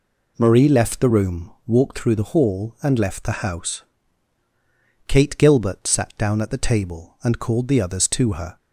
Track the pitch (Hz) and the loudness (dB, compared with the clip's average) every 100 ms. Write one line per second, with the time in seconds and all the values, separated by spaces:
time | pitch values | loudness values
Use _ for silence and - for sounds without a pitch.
0 | _ _ _ - 117 117 147 127 110 - | _ _ _ 0 4 6 6 4 2 0
1 | 127 110 95 87 85 _ - 113 135 - | 2 2 0 -6 -10 _ -2 0 0 -4
2 | 123 107 104 170 120 95 110 _ 147 127 | -2 -2 -2 0 0 -2 -10 _ -2 0
3 | 98 - - 104 104 87 - - _ _ | -2 -4 -8 -6 -6 -6 -10 -12 _ _
4 | _ _ _ _ _ _ _ _ _ _ | _ _ _ _ _ _ _ _ _ _
5 | - 135 143 - 147 139 98 - - - | 0 2 2 2 4 4 0 -8 -4 -4
6 | - - 104 107 107 131 - 113 90 85 | -6 -6 -4 -2 -4 -4 0 0 -2 -12
7 | 85 _ 117 117 - 117 127 135 90 92 | -18 _ -4 -4 -2 -4 0 -2 -2 -4
8 | - - 120 80 85 - _ | -4 0 -2 -2 -10 -16 _